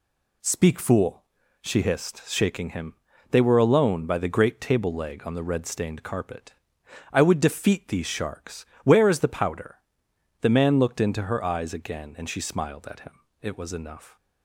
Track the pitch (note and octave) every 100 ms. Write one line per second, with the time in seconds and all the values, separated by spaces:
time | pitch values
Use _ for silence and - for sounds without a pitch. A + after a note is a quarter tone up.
0 | _ _ _ _ - - F#3 - - A#2
1 | E2+ - _ _ _ _ - G#2+ F2 E2
2 | - - - - F#2+ - E2+ E2+ E2 _
3 | _ _ _ B2 B2 A#2 A2+ C#3+ B2+ F2
4 | D#2+ F2 F2+ G2 A2 - - B2+ G2 E2
5 | D#2 C#2+ E2 E2+ E2+ E2+ D#2+ - E2 D#2
6 | - F#2+ - - - _ _ _ _ -
7 | - C3+ D#3+ E3 D3+ - - G3 - F#2
8 | E2 - D#2 - - - - _ C3 E3
9 | G#3+ D#3+ D3+ - F#2+ D#2 - - _ _
10 | _ _ _ _ A2+ B2 C#3 C#3+ B2 -
11 | G#2 G2+ G2+ A#2 F2+ E2+ E2 E2 D#2+ D#2
12 | D2+ D2+ E2 F#2+ - F2+ D2+ C#2+ - -
13 | - _ _ _ G#2+ F#2+ E2+ E2+ D#2 D#2+
14 | - _ _ _